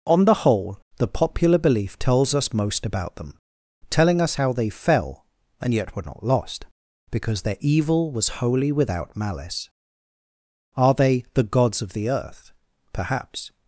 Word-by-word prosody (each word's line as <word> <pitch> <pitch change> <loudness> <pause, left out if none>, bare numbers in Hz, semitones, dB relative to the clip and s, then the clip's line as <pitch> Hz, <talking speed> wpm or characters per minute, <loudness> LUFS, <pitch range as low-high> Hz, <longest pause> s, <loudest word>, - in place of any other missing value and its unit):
On 170 +4 +5
the 220 - +8
whole, 100 -3 +2 0.2
the - - 0
popular 170 +1 +2
belief 105 - 0
tells 130 +1 +2
us 140 -3 0
most 105 -2 -1
about - - -5
them, 75 -1 -14 0.5
telling 175 +2 +4
us 170 -2 +1
how 135 -2 0
they 120 -3 -2
fell, 105 - -1 0.3
and 125 -1 -1
yet 110 - -3
were - - -5
not - - -15
lost, - - -1 0.4
because 110 -5 -3
their 105 -3 -3
evil 160 +2 +2
was 110 -7 +1
wholly 130 +3 +1
without 135 -14 -2
malice. 95 -5 -6 1.1
Are 130 +1 +5
they 130 -3 +3
"the 130 - +4
gods 120 0 +1
of 100 -5 -8
the 110 +1 -4
earth?" 135 +1 -6 0.4
Perhaps! - - -6
125 Hz, 160 wpm, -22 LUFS, 105-145 Hz, 1.1 s, the